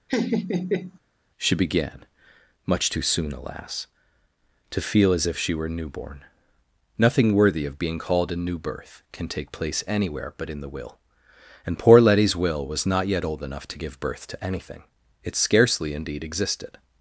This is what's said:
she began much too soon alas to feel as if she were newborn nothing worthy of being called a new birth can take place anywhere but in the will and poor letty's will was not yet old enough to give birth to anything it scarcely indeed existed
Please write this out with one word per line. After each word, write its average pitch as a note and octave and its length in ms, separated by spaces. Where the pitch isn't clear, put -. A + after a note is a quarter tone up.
she - 180
began D#2 500
much F2+ 240
too - 120
soon D2 320
alas - 540
to - 120
feel G2 300
as F2 160
if E2 100
she - 180
were D#2+ 120
newborn C#2+ 560
nothing A2 380
worthy F#2+ 320
of C#2+ 140
being E2 180
called F2 360
a E2+ 40
new F2 220
birth - 440
can E2+ 160
take C#2+ 200
place - 380
anywhere E2 480
but D#2 140
in D2 100
the C#2 100
will C2+ 300
and F2 120
poor A#2 240
letty's G#2 340
will D#2+ 300
was D2+ 200
not F#2+ 220
yet F#2 160
old D#2 200
enough C#2 240
to - 100
give D2 240
birth - 260
to - 160
anything F#2 400
it - 120
scarcely G#2 580
indeed D2+ 280
existed E2 560